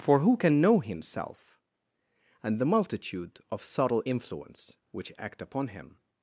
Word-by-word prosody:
For 145 -1 +6
who 230 - +5
can 165 -10 +4
know 215 +8 +7
himself, 90 - -9 0.8
and 110 0 -2
the 125 - 0
multitude 115 - -1
of - - -7
subtle 120 -4 +1
influence 125 -2 -7 0.2
which - - -9
act - - -11
upon 135 0 -5
him? 100 -5 -16
130 Hz, 145 wpm, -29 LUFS, 110-165 Hz, 0.8 s, know